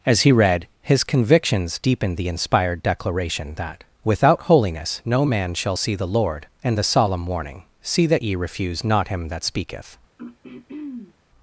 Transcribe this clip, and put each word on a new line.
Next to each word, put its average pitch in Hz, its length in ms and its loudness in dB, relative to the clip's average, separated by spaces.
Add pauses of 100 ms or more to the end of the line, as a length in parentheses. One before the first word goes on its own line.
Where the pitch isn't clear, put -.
As 120 160 2
he 139 100 6
read, 98 360 4 (140)
his 135 220 2
convictions 117 760 2
deepened 101 380 0
the 87 100 -4
inspired 87 540 0
declaration 87 720 -4
that 80 280 -10 (200)
"without 139 380 4
holiness 92 640 2
no 127 200 2
man 98 280 0
shall 92 240 -4
see 104 220 -4
the 92 100 -4
Lord," 87 400 -2 (160)
and 113 160 0
the 104 60 0
solemn 95 420 2
warning, 78 380 -6 (160)
"See - 260 0
that 151 160 2
ye 98 140 -2
refuse 87 480 -4
not 107 240 0
him 87 180 -6
that 82 180 -8
speaketh. - 540 -8 (1500)